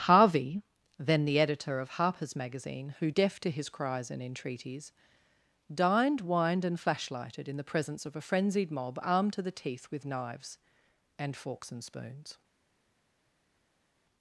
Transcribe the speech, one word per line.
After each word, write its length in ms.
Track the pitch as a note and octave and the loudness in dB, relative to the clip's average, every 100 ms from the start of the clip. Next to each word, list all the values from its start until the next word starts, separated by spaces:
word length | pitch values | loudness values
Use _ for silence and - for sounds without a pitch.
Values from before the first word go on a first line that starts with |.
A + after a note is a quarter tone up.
Harvey, 600 | - F3+ A3 D#3+ C3 F#3 - _ _ - | 8 10 10 6 0 -6 -8 _ _ -6
then 280 | C3+ D#3 | 2 4
the 140 | D3 C#3+ | 4 4
editor 400 | D3+ D3 - C3 | 4 2 -2 -4
of 120 | C3 | -4
Harper's 440 | - F3 F3+ D3+ | 0 0 0 -8
Magazine, 600 | C#3+ B2 C3+ C#3+ C3 C#3 - | -6 -8 -8 -8 -8 -10 -2
who 120 | D#3+ | 0
deaf 320 | D3+ G3 - | 4 2 2
to 100 | F#3 | -4
his 180 | D3+ C#3+ | -4 -8
cries 440 | - C#3 B2+ A#2+ | -4 -2 -2 -4
and 100 | C3 | -8
entreaties, 680 | B2+ B2+ C#3 B2 C3+ C3 - _ _ _ _ _ _ _ _ | -8 -8 -8 -8 -10 -12 -14 _ _ _ _ _ _ _ _
dined, 460 | D3+ F3+ G#3 C4+ C#4+ | 2 4 4 4 0
wined 440 | F3 F3 E3 F3+ | 0 2 4 2
and 140 | F3+ F3 | 0 0
flashlighted 720 | - D3 - B2+ B2 - C3+ | 0 0 -4 -8 -8 -10 -8
in 80 | C#3+ | -8
the 80 | |
presence 420 | C#3+ E3 D3+ D3 D3+ | -2 -2 -2 -8 -10
of 80 | |
a 60 | D3+ | -12
frenzied 500 | - F#3+ G3+ G3+ F3+ | -2 2 2 0 -2
mob 300 | D3 B2+ B2+ | -4 -6 -6
armed 300 | - F3+ G#3 | 2 2 2
to 100 | G3+ | -2
the 80 | F3+ | -6
teeth 400 | - C#3+ B2 - | -6 -6 -6 -8
with 160 | D3 C#3 | -8 -4
knives, 520 | C3 A#2+ B2+ - - _ _ _ _ _ - | -4 -4 -8 -14 -20 _ _ _ _ _ -8
and 160 | C#3+ | -6
forks 380 | C3 C#3 A#2+ - | -6 -8 -8 -10
and 100 | A#2+ | -12
spoons. 560 | - B2+ A#2 C3+ D3+ - _ _ _ _ _ _ _ _ _ _ _ _ _ _ _ _ _ _ | -12 -12 -12 -14 -18 -20 _ _ _ _ _ _ _ _ _ _ _ _ _ _ _ _ _ _